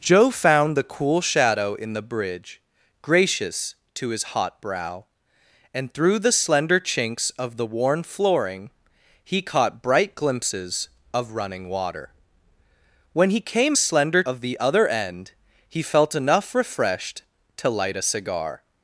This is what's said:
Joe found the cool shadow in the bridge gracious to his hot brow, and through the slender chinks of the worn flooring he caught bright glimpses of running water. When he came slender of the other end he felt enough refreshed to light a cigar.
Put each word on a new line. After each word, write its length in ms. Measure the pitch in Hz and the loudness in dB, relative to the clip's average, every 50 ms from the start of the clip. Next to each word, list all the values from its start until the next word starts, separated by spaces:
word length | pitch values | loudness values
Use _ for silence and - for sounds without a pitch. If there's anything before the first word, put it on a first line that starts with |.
Joe 300 | - - 180 196 233 269 | 4 6 6 6 6 6
found 440 | - - - 170 151 147 147 156 151 | 2 2 4 6 6 6 4 2 0
the 80 | 139 131 | -2 -4
cool 380 | - - - 147 139 156 175 | -4 -8 -4 0 0 0 0
shadow 540 | 175 - - 156 127 117 107 104 101 101 104 | 0 0 2 4 4 4 2 0 -2 -4 -4
in 180 | - 110 110 110 | -6 -8 -8 -8
the 80 | 107 | -8
bridge 580 | 107 117 120 110 101 92 90 90 - - - _ _ _ _ _ _ _ _ _ - | -8 -6 -6 -4 -4 -4 -6 -10 -12 -18 -20 _ _ _ _ _ _ _ _ _ -2
gracious 720 | 143 160 180 190 - - - 104 85 - - - - - _ _ _ _ | 2 4 4 4 2 0 -4 -4 -6 -6 -8 -10 -10 -12 _ _ _ _
to 160 | - 135 120 | -8 -6 -6
his 240 | 113 107 - - - | -6 -6 -8 -4 -2
hot 260 | 117 95 90 _ _ | -2 -2 -2 _ _
brow, 460 | - 104 95 90 85 85 87 92 107 _ _ _ _ _ _ _ _ _ _ _ _ _ - | -8 -8 -6 -6 -6 -8 -10 -12 -16 _ _ _ _ _ _ _ _ _ _ _ _ _ -8
and 180 | 127 135 123 _ | -8 -8 -8 _
through 240 | 143 160 180 208 | 2 2 2 2
the 140 | 220 196 247 | 4 2 2
slender 480 | 233 - - - 156 143 156 160 180 185 | 2 2 2 2 2 2 4 2 0 0
chinks 520 | - - - 139 120 113 117 - - - - | 0 -2 -4 -2 -2 -4 -4 -4 -6 -6 -4
of 180 | - 127 120 120 | -6 -8 -8 -4
the 120 | 113 117 | -6 -6
worn 340 | 110 110 120 123 135 147 165 | -4 -2 0 2 2 0 0
flooring 720 | 165 - - - 202 196 180 147 107 95 95 95 98 123 _ _ _ _ _ _ _ _ _ _ _ | -4 -10 -4 0 2 2 4 2 0 -2 -6 -10 -14 -18 _ _ _ _ _ _ _ _ _ _ _
he 200 | - 185 190 185 | -4 -4 -4 -4
caught 400 | - - 151 120 104 - 117 - | 0 2 2 2 2 0 -6 0
bright 320 | 123 127 156 208 202 _ | 2 4 4 4 2 _
glimpses 760 | - 151 143 127 120 - - - 95 90 90 - - - _ _ _ _ _ - | -4 -2 -2 -2 -2 -4 -4 -6 -6 -8 -8 -8 -8 -8 _ _ _ _ _ -6
of 200 | 123 120 110 110 | -6 -6 -4 -6
running 360 | 110 101 95 95 92 92 90 | -8 -6 -6 -8 -12 -10 -8
water. 440 | 95 95 92 87 82 80 67 - _ _ _ _ _ _ _ _ _ _ _ _ _ _ _ _ _ _ _ _ _ | -6 -6 -6 -6 -8 -10 -14 -16 _ _ _ _ _ _ _ _ _ _ _ _ _ _ _ _ _ _ _ _ _
When 160 | 156 185 190 | 2 2 4
he 120 | 196 233 | 2 -2
came 360 | - - - 226 254 302 294 | -2 -2 0 2 2 2 2
slender 480 | - - - 165 147 143 156 160 180 185 | 2 0 2 2 2 2 4 2 2 2
of 160 | 131 131 123 | 2 -4 -4
the 160 | 117 123 123 - | -4 -6 -4 0
other 260 | 120 135 156 214 220 | 0 2 4 4 2
end 460 | - 113 110 101 92 90 87 95 - _ _ _ _ _ _ _ _ | 2 2 -2 -2 -4 -8 -12 -14 -16 _ _ _ _ _ _ _ _
he 140 | - 165 | -6 -6
felt 320 | 147 - - 151 151 151 - | -4 2 4 4 4 4 0
enough 400 | 151 131 139 156 202 - - - | -2 2 4 2 2 2 0 -2
refreshed 680 | 254 240 - - - 120 98 92 90 - - - - _ _ _ _ _ _ _ | -2 -2 -2 -2 -2 0 0 0 -2 -6 -12 -14 -14 _ _ _ _ _ _ _
to 120 | - - 131 | -4 -2 -2
light 280 | 113 104 95 98 92 | 0 0 -2 -2 -2
a 60 | 95 | -2
cigar. 640 | 92 - - 107 95 101 92 85 80 78 71 - _ _ _ _ | -4 -2 -4 -4 -4 -4 -4 -4 -4 -6 -8 -10 _ _ _ _